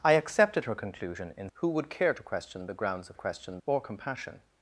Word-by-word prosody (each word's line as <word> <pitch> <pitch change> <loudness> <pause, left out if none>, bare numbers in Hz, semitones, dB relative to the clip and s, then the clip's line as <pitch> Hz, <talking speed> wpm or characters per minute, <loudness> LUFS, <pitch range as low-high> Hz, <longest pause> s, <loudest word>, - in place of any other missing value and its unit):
I 155 - +10
accepted 210 +7 +6
her 115 - -1
conclusion 90 -3 -7
in. 95 -1 -9
Who 170 - +1
would 155 -2 0
care - - +4
to - - -12
question 90 -1 -6
the 100 - -7
grounds 90 -1 -2
of - - -19
question 90 -1 -6
or 140 -1 +3
compassion? 105 -5 -7
100 Hz, 210 wpm, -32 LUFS, 90-155 Hz, -, I